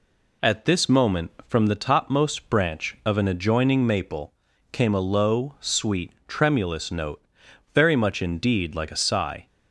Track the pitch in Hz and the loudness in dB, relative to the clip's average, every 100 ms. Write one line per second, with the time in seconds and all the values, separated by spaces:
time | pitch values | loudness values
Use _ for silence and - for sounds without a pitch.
0 | _ _ _ _ 117 104 - 180 - 131 | _ _ _ _ 0 0 0 0 4 4
1 | 117 90 85 - - 117 107 101 - 151 | 4 0 -4 -12 -2 2 2 0 0 0
2 | - 139 151 - _ 110 90 78 - - | 0 -2 -2 -4 _ 0 0 -4 -10 -6
3 | 110 104 98 90 98 117 131 135 120 101 | -2 0 0 0 0 2 2 2 2 0
4 | - 78 73 _ _ _ _ - 117 98 | -2 -8 -10 _ _ _ _ 0 2 2
5 | 92 104 104 117 139 - - - 110 95 | 0 0 2 0 -4 -10 -6 -4 -2 -4
6 | 90 _ - - 151 139 90 80 - 85 | -6 _ -14 0 2 2 0 -4 -6 -6
7 | 76 71 _ _ - - _ - 165 143 | -6 -8 _ _ -20 -20 _ 2 2 2
8 | 107 - 90 85 120 110 85 78 78 - | 0 -2 -4 -2 0 0 -2 -6 -6 -4
9 | - 104 78 73 - _ _ | -2 -2 -4 -8 -16 _ _